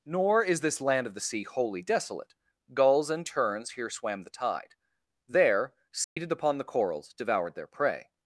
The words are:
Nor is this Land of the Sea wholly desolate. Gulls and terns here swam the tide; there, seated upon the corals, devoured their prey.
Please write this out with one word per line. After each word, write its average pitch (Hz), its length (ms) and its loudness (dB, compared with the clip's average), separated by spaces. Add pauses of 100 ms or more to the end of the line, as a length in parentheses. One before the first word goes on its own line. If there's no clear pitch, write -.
Nor 190 380 2
is 175 180 2
this 147 200 0
Land 135 260 2
of 104 60 -8
the 98 60 -12
Sea 107 240 -4
wholly 104 380 -2
desolate. 113 540 -4 (380)
Gulls 135 360 6
and 156 160 -4
terns 110 460 -2
here 117 180 -6
swam 101 340 -6
the - 60 -16
tide; - 460 -6 (520)
there, 127 460 4 (180)
seated - 400 -6
upon 151 260 0
the 135 60 -6
corals, 92 500 -2
devoured 101 420 -2
their 78 120 -10
prey. 98 440 -4 (140)